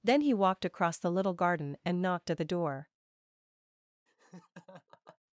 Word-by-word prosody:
Then 250 +7 +5
he 285 -3 +3
walked 190 -3 +2
across 170 -2 0
the 175 - -2
little 190 +1 0
garden 170 -5 0
and 175 +1 0
knocked 180 -2 -1
at 165 - -3
the 165 - -2
door. 155 -5 -3
175 Hz, 135 wpm, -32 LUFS, 170-190 Hz, -, Then